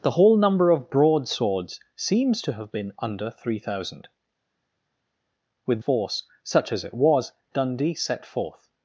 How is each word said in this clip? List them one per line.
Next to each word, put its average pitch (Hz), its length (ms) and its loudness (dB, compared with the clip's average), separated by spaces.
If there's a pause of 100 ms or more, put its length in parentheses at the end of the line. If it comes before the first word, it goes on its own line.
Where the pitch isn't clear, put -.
The 139 100 2
whole 202 240 6
number 196 360 4
of 143 180 0
broadswords 127 880 0 (160)
seems 240 480 0
to 143 100 -4
have 107 180 -10
been 101 200 -6 (100)
under 107 280 -6
three 113 300 -4
thousand. 98 480 -8 (1600)
With 113 160 0
force, 110 460 -2 (200)
such - 260 0
as 98 140 -4
it - 100 -12
was, 135 380 2 (220)
Dundee 135 400 -2
set - 320 -6
forth. - 420 -8 (160)